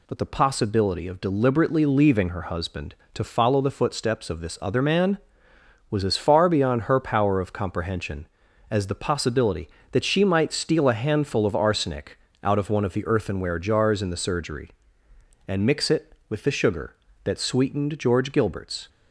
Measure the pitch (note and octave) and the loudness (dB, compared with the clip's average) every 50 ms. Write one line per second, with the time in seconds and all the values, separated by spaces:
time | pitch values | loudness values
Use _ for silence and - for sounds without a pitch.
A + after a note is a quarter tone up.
0 | _ _ - - G#2 - - - D3 C#3 C3+ - B2 G#2+ G#2 A2+ G#2+ G2 F2 D#2+ | _ _ -6 -6 -6 -6 0 0 2 2 2 0 -2 0 2 2 2 2 0 -2
1 | E2 F#2 F#2 F#2+ - G2 F#2+ G#2 A#2 C3+ C3+ D#3+ E3 - - D#3 D#3 C#3+ C3+ C3+ | -6 -8 -8 -6 -4 -2 0 2 2 4 4 4 2 2 2 2 2 4 4 6
2 | D3 D#3 B2 G#2 F#2 F2+ F2+ F2 - - F2+ E2+ E2 - - D#2 D2 D#2+ - _ | 6 6 6 4 0 0 -2 -6 -8 -6 -6 -6 -6 -6 -8 -10 -10 -10 -14 _
3 | _ _ - - G#2+ - - - A2+ B2 C#3 C#3 C3+ C#3 - - B2+ A#2 - - | _ _ -8 -8 -8 -2 2 2 4 4 4 2 2 0 0 0 -2 -2 -2 -2
4 | - A2 A2+ - - - D#2+ E2 E2 E2 - - E2 G2 G2 B2+ C3+ D3 D#3 E3+ | -2 -2 -2 -2 -6 -8 -8 -6 -6 -10 -10 -6 -6 -2 0 0 0 2 2 2
5 | F#3 F#3+ G3+ - - _ _ _ _ _ - - - - _ _ _ _ A2+ G2+ | 2 0 0 -4 -8 _ _ _ _ _ -20 -20 -20 -20 _ _ _ _ -4 -2
6 | F2+ F#2+ - - - - D3 D#3 F3 F3+ E3+ C#3+ C3+ B2+ B2 A#2+ G#2 - C3+ C3 | 0 0 -2 0 4 4 6 6 6 4 4 2 2 2 2 0 0 0 0 0
7 | - - - A2 G#2 G2+ G2 F#2+ F2+ - - - G#2 F2+ - F2+ E2 F#2+ F#2+ F2 | 0 0 0 2 2 2 2 0 -2 -4 -6 -6 -6 -4 -4 -6 -4 -4 -6 -6
8 | - - D#2 D2+ D2+ _ _ _ _ _ _ _ - - A2 G#2+ F#2+ G2 - - | -6 -8 -10 -10 -12 _ _ _ _ _ _ _ -10 -4 -2 -2 -2 -2 -6 -6
9 | - - D3 C#3+ - B2+ A#2+ C3 B2 G#2 F2+ E2+ E2+ - _ _ - _ - B2+ | -2 -2 -2 0 0 0 2 2 2 2 0 -2 -8 -12 _ _ -20 _ -2 -2
10 | - - - G3 G3+ G3 E3+ D#3+ D#3 - - - - - E3 E3 C#3+ C3 A2 G#2 | 0 2 2 2 4 4 4 2 2 0 -2 -8 -2 0 0 2 4 2 2 2
11 | B2 D3+ D3+ D3+ D3 - - A#2 G#2+ G2+ G2+ F#2 G#2 G#2+ G#2 - - F#2+ D2 C#2+ | 0 0 0 0 0 0 0 0 0 2 0 2 2 2 0 0 -4 -6 -6 -10
12 | - - - _ _ _ _ _ - G2 G#2 G#2 F#2+ - G#2+ G#2 G#2 F#2 - - | -12 -16 -20 _ _ _ _ _ -2 0 0 0 0 0 -2 0 0 -2 -4 -4
13 | - - A2+ G#2+ - - G2+ F#2+ F#2 F2+ F2 E2 E2+ G#2 A2 G#2+ A2 A2 G#2+ F#2+ | -2 0 0 0 0 -2 -4 -4 -2 -2 -4 -2 -2 0 2 2 2 2 0 0
14 | G#2 F2+ F2 - - G#2 F2+ F2 D#2+ - D#2 C#2 - - - _ _ _ _ _ | -2 -4 -4 -4 -4 -4 -4 -4 -4 -8 -12 -12 -12 -16 -20 _ _ _ _ _
15 | _ _ - - - _ _ _ _ - F#2+ F#2+ G2+ A#2+ D3 D3 - - D#3 - | _ _ -20 -20 -20 _ _ _ _ -6 -2 0 2 2 0 0 0 0 0 -2
16 | - _ - _ _ _ A2 G2+ - C#3+ C#3 - - B2 E2+ D2 B1+ - _ _ | -2 _ -20 _ _ _ -10 -2 -2 -2 -2 2 0 0 0 -2 -10 -12 _ _
17 | _ _ _ _ _ G#2 F#2 - - - - B2+ C3 - - D3 C#3+ D3 D3+ C#3+ | _ _ _ _ _ -6 -4 -4 -4 -2 0 0 0 0 -2 -4 -4 -4 -6 -2
18 | - B2 A#2+ B2+ C3 C3+ - D3+ A#2 F#2 D2 - - - - - - - _ _ | 0 2 2 2 0 0 0 0 0 0 -2 -8 -12 -10 -12 -12 -12 -16 _ _
19 | _ _ | _ _